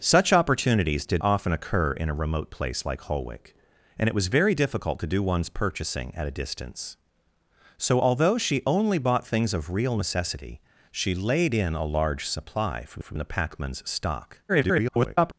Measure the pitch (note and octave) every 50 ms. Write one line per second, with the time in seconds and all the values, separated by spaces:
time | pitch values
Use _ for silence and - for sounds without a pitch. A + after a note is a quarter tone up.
0 | - - - F3 F#3+ - F#3 F3 E3 - C3 - - C3 A#2 G#2+ F2 D2+ D2 C#2+
1 | - - F#2+ E2 - G2+ G2+ G2 - F2+ E2+ - - - - F#2 D#2+ D2 C2+ -
2 | E2 D#2 D2+ D2+ D#2 D#2 D#2+ D#2 A#1+ _ - - C#2+ B1 B1 - - D2 C2+ C2
3 | - - D2+ C#2+ B1+ A#1 A1+ A1+ _ - _ _ _ _ _ _ _ _ _ -
4 | G#2+ A2 - G#2 F#2 F#2 - C#3+ F#3 A3 F#3 C#3+ C#3+ C3+ - A2 - E2 C#2 -
5 | - D#2 F2+ G2+ G2+ F#2+ F2+ E2+ E2 - _ - G#2 F#2+ - - E2 - - D2
6 | B1 C2 - - D#2 D2 C#2+ - C2 B1 - - C2 B1 - - - - - _
7 | _ _ _ _ _ _ _ _ _ _ _ _ _ - _ _ - - B2+ B2+
8 | - B2+ B2+ B2+ D#3 F3+ A3+ A#3+ - - D3 B2+ - - D#3 G3 A3 G#3+ G3 D#3
9 | B2 B2+ B2 B2 - - - A2 A2+ G#2+ - E2+ D2+ F2 F2+ G2+ A#2+ C3 A#2+ G#2
10 | F#2 - - F#2 F2 - - - C#2+ A1+ A1+ - _ _ _ _ _ _ - -
11 | - G2+ F2+ F2+ G2 A2 C3+ E3+ F3 F#3 A#2+ G#2+ F#2+ E2 D#2+ D#2 D#2+ D2+ D2+ D#2
12 | D#2 D#2 D2 C#2 - - - D2+ - - - G#2+ A2 F#2 B1 A#1 D#2+ - - -
13 | - - - D2+ D2+ - - F#2+ E2 D2+ - - D2 C2+ C2 - - - - -
14 | - F2+ D2 A1+ - _ - _ _ - G3 D#3 C3 F#2 - - A2 B2+ - F3+
15 | E3 - - - E3 E3+ -